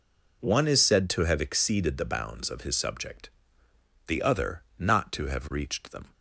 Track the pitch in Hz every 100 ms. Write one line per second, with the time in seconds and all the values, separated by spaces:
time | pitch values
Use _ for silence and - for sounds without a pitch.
0 | _ _ _ _ 117 120 151 135 - 101
1 | 92 - 82 78 78 - - 104 80 67
2 | 60 58 55 55 57 62 - - 57 -
3 | - - - _ _ _ _ _ _ _
4 | - - 135 107 52 - _ - 87 107
5 | - - 71 65 - 71 67 - - -
6 | - _